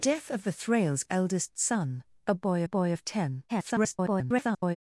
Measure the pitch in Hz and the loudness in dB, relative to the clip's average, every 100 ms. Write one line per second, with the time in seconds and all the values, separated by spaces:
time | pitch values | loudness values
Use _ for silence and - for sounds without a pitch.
0 | 269 302 - 240 190 - - 233 170 139 | 2 0 -2 -4 -4 -4 0 2 4 0
1 | - 185 185 185 - - - 233 147 127 | 0 0 0 0 -4 -4 0 0 -2 -4
2 | - - - 190 202 175 170 202 175 170 | -10 -6 -2 0 2 0 0 0 0 0
3 | - 220 151 131 - 226 - 220 220 - | -4 -2 -2 -4 -4 -4 -2 0 0 0
4 | 185 196 127 247 233 208 180 175 _ | 0 0 2 0 0 -2 -2 -4 _